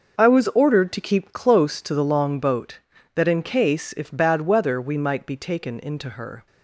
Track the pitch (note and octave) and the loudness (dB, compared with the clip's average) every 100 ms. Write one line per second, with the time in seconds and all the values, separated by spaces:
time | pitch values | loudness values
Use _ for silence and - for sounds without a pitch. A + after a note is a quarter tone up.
0 | _ - A3+ B3+ A#3+ A3+ C#4+ A3 F#3 - | _ 2 6 6 4 2 4 4 2 -6
1 | - G3+ - - B3 G#3+ D3+ - - D3 | -2 -2 -2 -2 4 4 4 -4 -6 -4
2 | D3 D3 C#3+ C#3+ C#3 A#2+ - - _ _ | 0 0 0 -2 -2 -2 -6 -20 _ _
3 | _ - E3+ E3+ E3 B3+ F3+ D#3 - - | _ -2 0 0 0 0 0 0 -4 -10
4 | D3 C#3 E3 D#3+ D#3 A3 D#3+ B2+ B2+ D3 | -8 0 0 0 2 2 2 -4 -4 -4
5 | C#3+ C#3 - C3+ - E3+ C#3 A#2 - D3 | -2 -4 -6 -10 -6 -8 -6 -10 -8 -8
6 | C3 A#2 A2+ G#2+ _ _ | -10 -12 -12 -14 _ _